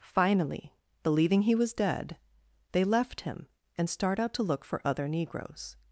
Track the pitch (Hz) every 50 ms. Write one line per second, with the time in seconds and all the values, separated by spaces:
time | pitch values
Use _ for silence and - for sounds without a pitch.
0 | - - _ 190 180 190 208 190 160 139 147 - - - _ _ _ _ _ _
1 | _ 160 151 156 160 165 196 196 208 226 226 226 240 226 - - 208 180 135 -
2 | - 143 - _ _ _ _ _ _ _ _ _ _ _ - 180 185 196 220 233
3 | 247 - - - - 147 - - - _ _ _ _ _ _ - 170 170 - -
4 | 202 185 190 208 226 220 - - 226 180 147 - - - - - - 143 139 -
5 | 143 143 156 165 165 - - - - - - - - - - _ _ _